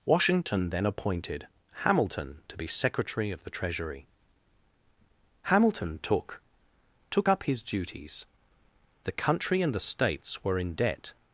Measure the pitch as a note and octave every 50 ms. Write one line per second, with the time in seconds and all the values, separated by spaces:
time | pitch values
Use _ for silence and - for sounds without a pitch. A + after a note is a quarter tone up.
0 | _ - D3 F3 - - F3+ F3+ E3+ - G#2 F#2+ F#2 F2 E2+ F2+ G2+ G#2 G2+ -
1 | - G#2 F#2 E2+ - - D#2+ D2 - - _ _ _ _ - - - - G3 E3+
2 | A2+ E2+ - - D2 C2+ C#2+ D2 _ - - - E2+ D#2+ - - - B2+ - -
3 | - - - A#2 G#2+ G#2 F#2 - - - - - - F2+ E2 - E2+ D#2+ C#2+ C#2
4 | - _ _ _ _ _ _ _ _ _ _ _ _ _ _ _ _ _ _ _
5 | _ _ _ _ _ _ _ _ - - F#3 G#3 A3+ A3+ - - F2 E2 D#2 D#2
6 | - - G#2+ F#2 - - - - _ _ _ _ _ _ _ _ _ _ _ _
7 | _ _ - G3+ G3+ G3 G3 - - - C3+ A#2 - - - G2 F2+ - - -
8 | D2 D2+ - - - _ _ _ _ _ _ _ _ _ _ _ _ _ _ _
9 | _ - - - - - D#3 F3 - - F#3 F#3 F#3 D#3 A2+ F#2+ - - - -
10 | C3 G#2 D#2 - - - - - - G2 F#2 F#2 F2+ F2 D#2+ - A#2+ A2 C#2+ -
11 | - - - _ _ _